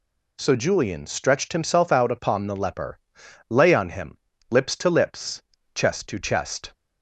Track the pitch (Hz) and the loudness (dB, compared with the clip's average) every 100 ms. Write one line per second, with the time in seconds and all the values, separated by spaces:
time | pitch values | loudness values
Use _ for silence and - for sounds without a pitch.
0 | _ _ _ - - 127 135 196 110 80 | _ _ _ -6 0 0 2 0 0 -4
1 | 71 - 131 139 - 170 160 175 175 139 | -8 -4 0 0 0 -6 0 0 4 2
2 | 120 117 - 104 101 98 95 - 67 - | 2 0 -2 -2 -4 -4 -4 -4 -10 -12
3 | _ _ - - _ 117 175 135 92 90 | _ _ -20 -20 _ 4 6 6 2 -8
4 | 80 - _ _ _ 120 131 - 180 160 | -12 -16 _ _ _ 0 0 -2 2 2
5 | 101 - - - _ _ _ - 95 - | 0 -4 -12 -12 _ _ _ -2 -2 -2
6 | - 101 - 92 71 - - _ _ _ | -10 -10 -2 -4 -4 -12 -14 _ _ _